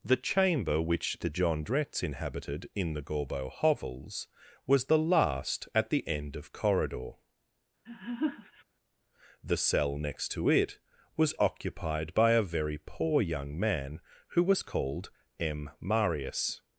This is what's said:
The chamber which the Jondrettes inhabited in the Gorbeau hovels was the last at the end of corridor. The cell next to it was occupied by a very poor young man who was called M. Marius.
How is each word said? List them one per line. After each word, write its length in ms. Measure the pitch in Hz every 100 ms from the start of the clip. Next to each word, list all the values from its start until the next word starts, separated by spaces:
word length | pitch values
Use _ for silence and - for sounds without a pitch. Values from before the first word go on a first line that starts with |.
The 140 | 110 127
chamber 640 | - - 190 156 78 76
which 380 | 82 85 - -
the 100 | 87
Jondrettes 720 | 78 87 78 76 135 147 -
inhabited 680 | 78 69 78 69 - 73 -
in 200 | 104 85
the 100 | 76
Gorbeau 460 | 71 76 69 69 65
hovels 760 | - 156 147 65 64 - - - _ - -
was 200 | - 139
the 120 | - 156
last 720 | 160 175 90 67 - - -
at 140 | 110 -
the 180 | 147 -
end 300 | 76 73 73
of 160 | -
corridor. 580 | - 107 95 73 65 64 - _ _ _ _ _ _ - 190 196 233 285 - - - _ _ _ _ _ _ - _
The 140 | 85 87
cell 420 | - 82 73 71
next 300 | 76 - -
to 180 | - 113
it 300 | 151 82 - _ _ _ -
was 180 | 156 -
occupied 760 | 101 - 92 - 82 78 80
by 180 | 107 113
a 100 | 117
very 360 | 98 82 76 76
poor 420 | - - - 151
young 380 | 87 76 71 76
man 420 | 107 80 67 78 _ - _
who 160 | -
was 180 | 175 196
called 480 | - 80 67 76 - _ _ -
M. 300 | 80 76 73 -
Marius. 800 | 90 110 101 78 67 - - - _